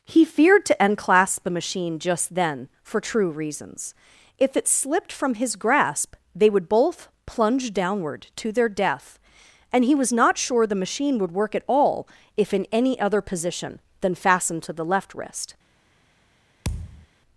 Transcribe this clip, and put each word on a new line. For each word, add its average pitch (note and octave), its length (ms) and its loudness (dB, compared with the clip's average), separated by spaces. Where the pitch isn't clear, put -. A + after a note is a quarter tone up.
He D#4+ 200 6
feared F4 400 4
to - 200 2
unclasp G3 580 2
the F#3+ 60 -4
machine E3+ 500 -6
just E3+ 360 -4
then, D3+ 340 -4
for - 180 -6
true G3+ 300 0
reasons: D3 640 -10
if C4 180 0
it - 100 -2
slipped - 440 -2
from C4+ 240 -2
his A3+ 200 -4
grasp G3+ 600 0
they G#3 160 4
would G3 180 0
both C4 400 2
plunge A#3+ 440 0
downward F3+ 540 -4
to A3 140 -6
their A#3 180 0
death; F3+ 500 -4
and B3+ 140 4
he C4 80 4
was C4+ 180 2
not B3+ 280 2
sure A#3 260 0
the G#3 80 -4
machine B3 460 -2
would F3+ 140 -4
work G#3 200 -2
at G3 140 -2
all A#3+ 400 0
if - 160 0
in G3 200 -2
any B3 280 0
other G3+ 220 0
position E3+ 560 -8
than F#3 160 -2
fastened F3 480 0
to E3+ 100 -12
the D#3+ 120 -8
left F#3 280 -2
wrist. - 400 -12